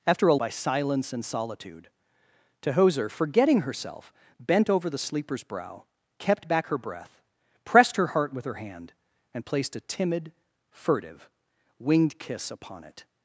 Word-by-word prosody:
After 175 +3 +4
a 155 - +7
by 115 -4 -2
silence 140 0 -2
and 120 -2 -5
solitude, 105 -7 -8 0.7
Tahoser, 185 - +3
forgetting 235 - +4
herself, 135 -4 -9 0.3
bent 200 - +3
over 180 -3 +1
the 140 - -6
sleeper's 145 -3 -5
brow, - - -11 0.3
kept 200 -3 0
back 165 -1 +1
her - - -2
breath, - - -13 0.4
pressed 240 0 +8
her 185 -4 +2
heart 145 -4 -1
with 125 0 -9
her 125 -5 -6
hand, 90 -6 -14 0.4
and 120 - -8
placed 140 -3 -3
a - - -9
timid, 170 -3 -4 0.4
furtive, - - -3 0.5
winged 155 +4 +3
kiss - - -8
upon - - -15
it. - - -20
150 Hz, 150 wpm, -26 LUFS, 125-180 Hz, 0.7 s, pressed